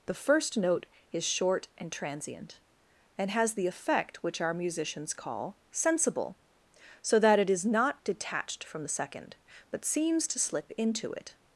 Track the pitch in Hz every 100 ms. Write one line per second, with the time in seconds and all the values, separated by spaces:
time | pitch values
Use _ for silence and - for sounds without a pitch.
0 | - 143 - 311 302 226 180 170 - -
1 | _ 165 160 - 185 185 - - 202 -
2 | 156 147 - - 160 - _ _ _ _
3 | _ - 196 214 226 220 180 - - 269
4 | - - 170 165 165 170 175 165 151 151
5 | 147 - - 110 139 - _ - 330 330
6 | - - 80 - _ _ _ - - -
7 | - 220 214 208 190 190 202 214 269 -
8 | - 185 - 156 - - - 160 143 -
9 | 139 120 - - _ - _ - - 302
10 | 320 330 311 - - 151 - - 226 220
11 | - - - - _